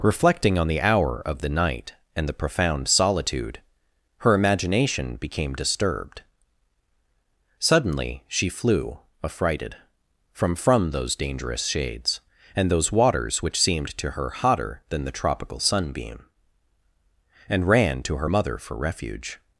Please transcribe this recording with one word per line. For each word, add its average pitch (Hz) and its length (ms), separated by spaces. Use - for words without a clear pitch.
Reflecting 110 560
on 82 100
the 78 140
hour 82 460
of 73 120
the 73 100
night, 73 440
and 80 120
the 78 60
profound 78 540
solitude, 78 720
her 117 160
imagination 98 840
became 71 380
disturbed. 67 720
Suddenly 73 680
she - 220
flew, 85 500
affrighted, 80 540
from 87 240
from 101 360
those 64 240
dangerous 64 500
shades, 60 560
and 92 160
those 82 220
waters 104 480
which - 180
seemed 80 380
to 69 140
her 67 180
hotter 87 580
than 76 160
the 67 80
tropical - 480
sunbeam, 65 640
and 92 180
ran 92 360
to 80 120
her 73 140
mother 80 320
for - 180
refuge. 57 640